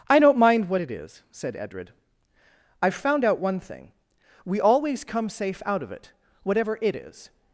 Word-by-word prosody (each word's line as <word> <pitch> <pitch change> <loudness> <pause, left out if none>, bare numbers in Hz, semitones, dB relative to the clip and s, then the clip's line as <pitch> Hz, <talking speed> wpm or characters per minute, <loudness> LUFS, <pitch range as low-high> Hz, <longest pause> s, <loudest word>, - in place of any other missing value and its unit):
"I 280 +2 +8
don't 285 -3 +7
mind 230 -4 +5
what 190 -1 0
it 170 - -7
is," - - -13
said - - -9
Edred. 95 -3 -12 0.9
"I've 180 +1 +2
found 285 +6 0
out 220 - +3
one 190 0 -3
thing. 65 - -18 0.5
We 190 +3 -3
always 260 +5 +2
come 220 0 -4
safe 195 0 -6
out 200 -1 -2
of - - -11
it, - - -17 0.3
whatever 220 +2 -1
it 210 -3 -1
is. - - -16
210 Hz, 185 wpm, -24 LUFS, 190-235 Hz, 0.9 s, I